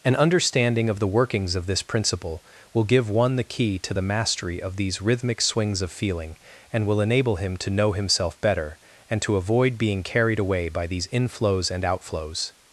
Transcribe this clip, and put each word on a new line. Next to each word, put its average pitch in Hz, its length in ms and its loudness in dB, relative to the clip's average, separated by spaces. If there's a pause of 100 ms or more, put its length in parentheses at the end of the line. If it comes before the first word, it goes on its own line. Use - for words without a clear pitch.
An 131 120 4
understanding 127 720 2
of 101 100 -2
the 104 80 2
workings 98 480 2
of 90 120 -4
this 95 160 -2
Principle 90 600 -4 (300)
will 113 100 2
give 117 260 2
one 120 260 2
the 123 80 0
key 107 360 -2
to - 140 -6
the 98 100 0
Mastery 95 600 -2
of 95 160 -6
these 95 240 -4
rhythmic 120 400 0
swings 104 400 0
of 90 100 -4
feeling, 85 460 -4 (340)
and 110 140 0
will 104 160 2
enable 120 340 2
him 92 220 -4
to - 120 -4
know 104 220 2
himself 92 480 -2
better 85 380 0 (320)
and 107 120 0
to 107 140 2
avoid 117 420 2
being 104 240 0
carried 113 360 0
away 92 300 0
by 85 180 -4
these 90 220 -4
inflows 104 600 0
and 92 140 -4
outflows. 85 680 -4 (200)